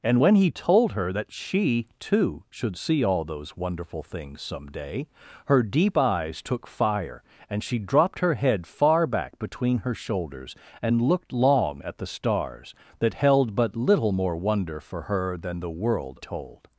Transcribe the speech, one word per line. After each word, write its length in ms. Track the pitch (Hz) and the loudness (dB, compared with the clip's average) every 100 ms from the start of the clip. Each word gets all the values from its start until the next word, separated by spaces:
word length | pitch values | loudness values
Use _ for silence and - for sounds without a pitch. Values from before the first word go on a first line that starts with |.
And 160 | 117 120 | 4 6
when 180 | 151 208 | 8 8
he 140 | 185 | 6
told 440 | - - 196 233 | 2 4 4 4
her 180 | 104 90 | 0 -2
that 200 | 95 107 | -2 -6
she, 560 | - - 190 185 120 113 _ | -12 -4 0 2 0 -2 _
too, 440 | - 214 135 76 _ | 0 2 2 -2 _
should 280 | - 117 90 | -6 -6 -4
see 260 | - 160 | -2 0
all 220 | 107 90 78 | 2 0 -2
those 320 | 76 73 - | -6 -8 -6
wonderful 440 | 90 87 85 82 | -4 -4 -6 -10
things 400 | - 87 71 69 | -8 -10 -10 -12
some 260 | - 71 71 | -10 -10 -10
day, 400 | 78 71 98 151 _ - - - | -10 -6 -6 -8 _ -20 -18 2
her 160 | 139 | 2
deep 360 | 110 135 196 165 | 4 2 2 2
eyes 440 | 127 90 80 80 | 2 0 -2 -8
took 240 | - 123 - | -6 -6 -6
fire 560 | - 110 104 78 - _ _ - | -2 0 0 -6 -10 _ _ -6
and 140 | 104 | -6
she 140 | - 120 | -4 -6
dropped 420 | 98 139 175 - | 2 2 2 0
her 160 | 180 123 | -2 2
head 300 | 131 101 85 | 2 0 -4
far 400 | - 151 165 156 | 0 2 4 2
back 320 | 110 65 - | -2 -4 -10
between 400 | 107 - 123 123 | -10 -4 0 0
her 140 | 123 | -2
shoulders 600 | 110 - 101 78 67 64 - - - | -6 -4 -4 -4 -10 -14 -18 -20 -6
and 200 | 110 117 | 0 2
looked 320 | 120 175 _ | 2 0 _
long 480 | 123 131 139 82 71 | 2 4 4 0 -4
at 140 | 87 - | -12 -8
the 80 | 92 | -10
stars 680 | - 120 101 69 60 - - - _ | -4 -2 -2 -2 -8 -18 -20 -20 _
that 160 | 113 - | -2 2
held 400 | 143 139 120 101 | 4 4 2 0
but 200 | 113 117 | 0 0
little 380 | 139 196 110 | 2 2 2
more 240 | 95 92 82 | 2 0 0
wonder 420 | 95 107 85 78 | 0 0 -2 -8
for 240 | - 87 | -8 -10
her 320 | 82 101 92 90 | -4 -2 -2 -4
than 240 | 90 87 | -6 -6
the 100 | 85 | -6
world 500 | 82 113 101 67 65 | -4 -2 -2 -4 -12
told. 520 | - 85 65 - _ | -10 -10 -10 -16 _